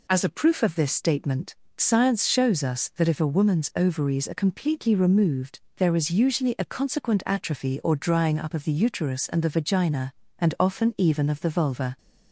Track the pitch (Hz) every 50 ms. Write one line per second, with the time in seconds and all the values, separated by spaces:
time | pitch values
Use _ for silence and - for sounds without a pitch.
0 | _ - 185 180 - 165 _ - - 330 330 - - 180 - - 147 139 - -
1 | - 170 151 143 - 143 131 131 - - - _ - - _ - - - 233 226
2 | 247 262 240 208 - - - 254 254 247 196 147 143 127 127 127 - - _ -
3 | 170 165 156 - 160 143 143 185 208 208 185 160 147 - _ 180 180 185 165 -
4 | 147 139 135 135 139 - - - 196 190 - - - 294 311 - - 226 214 185
5 | 185 180 190 208 208 170 139 131 131 - - - - - _ - 185 175 170 170
6 | 156 - 170 196 247 269 247 - 262 254 226 - 180 _ - - 277 269 - 294
7 | - - 214 190 - - 196 196 - - 151 - - 135 131 135 - 170 156 139
8 | - 170 170 170 165 160 151 156 160 160 - 156 - 160 147 151 202 240 - -
9 | 160 139 127 131 - - - 170 156 160 151 170 151 - 202 185 180 165 147 131
10 | 131 135 _ - - - _ - 170 165 - - 185 190 - - 226 233 - -
11 | 190 160 147 - 143 147 151 147 - 165 156 175 160 139 131 - 131 127 131 _
12 | _ _ _ _ _ _